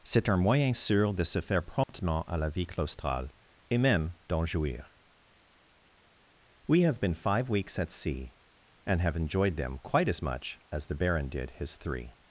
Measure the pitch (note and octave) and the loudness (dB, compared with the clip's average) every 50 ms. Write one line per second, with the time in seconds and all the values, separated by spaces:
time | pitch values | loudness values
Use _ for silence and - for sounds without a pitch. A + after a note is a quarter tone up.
0 | - - - A#2 - - G2+ F2+ F2+ G2 B2 C#3+ C#3+ C3 A#2+ - - - G#2+ G2+ | -6 2 2 2 4 4 2 4 4 4 4 4 2 2 0 0 2 2 4 4
1 | G#2+ G#2 G2+ F2+ C3 - - G2+ - - G#2 F2+ F2 - - - C3 - - - | 4 2 2 0 0 0 0 -2 0 0 0 0 0 -2 -2 -4 -4 -2 -4 -4
2 | F#2 F2 D#2+ D#2+ - - F2 D#2+ D#2 D#2 D#2 F#2 F2 D#2+ - - D#2 D2 - - | -2 -2 -2 -2 -2 -2 -2 -2 -2 -2 -2 -4 -4 -4 -2 -4 -4 -4 -4 -6
3 | - D2 C2 C2 B1+ C2 - - - _ - _ _ _ A#2+ A#2+ B2+ C3+ A2+ E2+ | -4 -4 -4 -4 -6 -10 -14 -20 -20 _ -20 _ _ _ 0 2 4 4 4 4
4 | D#2 E2+ - - - - F2 D#2+ E2+ E2 - E2+ D#2 C#2+ B1 B1+ - - _ - | 2 -2 -6 -12 -6 -2 0 0 0 0 0 -2 -2 -2 -4 -6 -12 -18 _ -20
5 | _ _ _ _ _ _ _ _ _ _ _ _ _ _ _ _ _ _ _ _ | _ _ _ _ _ _ _ _ _ _ _ _ _ _ _ _ _ _ _ _
6 | _ _ _ _ _ _ _ _ _ _ _ _ - - D3+ F3+ F3 E3+ A#2+ - | _ _ _ _ _ _ _ _ _ _ _ _ 0 2 4 6 6 4 2 2
7 | - F#2 E2 - - G#2 G2+ A2 C3 C3 G#2+ G2+ F#2+ - - - F2 - - - | 0 0 0 0 0 0 0 0 0 2 0 0 0 0 -2 -4 -2 -2 -4 -4
8 | - E2 C#2 C2 C2 B1 - _ _ _ _ _ _ _ _ _ _ G2+ G2 E2+ | -2 -2 -4 -4 -8 -12 -14 _ _ _ _ _ _ _ _ _ _ 0 0 2
9 | F2 E2+ D2 E2 D#2+ D2+ - F#2+ G2 G2 D#2+ - C2+ C2 C2 C2 - - - D3+ | 2 2 2 0 -2 0 2 2 2 2 0 -2 -4 -4 -6 -8 -6 0 2 2
10 | F3+ C#3 E2 - - C#2+ B1 B1 - - - - _ _ - D#2 - - D2 C#2+ | 2 2 -2 -2 -2 -4 -4 -4 -8 -12 -14 -14 _ _ -8 -8 -4 -6 -4 0
11 | F2+ F2+ F2 D#2+ C#2+ C2 - C2+ B1+ C2 - - - - - - - D#2+ C2+ B1 | 0 0 2 0 -2 -2 -4 -6 -8 -8 -8 -8 -8 -8 -8 -8 -6 -6 -6 -6
12 | A#1 A1 - _ _ _ | -8 -12 -16 _ _ _